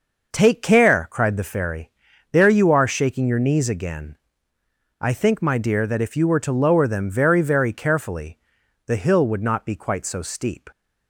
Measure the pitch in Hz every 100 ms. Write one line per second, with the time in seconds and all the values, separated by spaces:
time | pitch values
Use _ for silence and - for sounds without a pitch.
0 | _ _ _ - 214 - - 226 226 107
1 | 82 - 110 104 95 104 87 80 80 _
2 | _ _ _ 160 196 214 185 143 127 -
3 | 135 131 127 120 127 151 123 92 87 78
4 | 76 76 _ _ _ _ _ _ _ _
5 | 113 127 214 220 160 127 110 104 110 113
6 | 113 151 165 160 143 127 147 170 135 104
7 | 98 104 147 175 151 143 123 107 151 156
8 | - 85 78 - _ _ _ _ - 117
9 | 139 190 127 107 113 113 - 104 - 95
10 | - 95 85 - 123 - - _ _ _